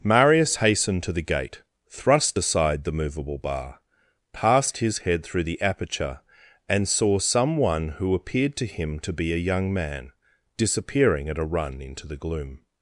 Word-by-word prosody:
Marius 140 +9 +6
hastened 105 -4 +2
to - - -3
the 85 -1 -3
gate, - - -4 0.3
thrust - - +3
aside 75 -3 +1
the - - -4
movable 75 -2 -5
bar, 65 -1 -7 0.5
passed 135 +1 +3
his 115 -3 -1
head 85 -3 -1
through 90 -2 -3
the 85 +1 -6
aperture, 100 -1 -3 0.5
and 100 0 +2
saw 100 0 +3
some 125 +10 +2
one 80 - 0
who 95 +5 -3
appeared 130 +10 -1
to 125 - -2
him 80 -7 -6
to 90 - -6
be 85 -1 -3
a - - -1
young 95 +2 -1
man, 75 -9 -5 0.4
disappearing 115 - +1
at 80 +1 -5
a 80 - -1
run 75 -5 -4
into 65 0 -13
the 75 -1 -10
gloom. 75 -4 -8
85 Hz, 170 wpm, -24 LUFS, 75-105 Hz, 0.5 s, Marius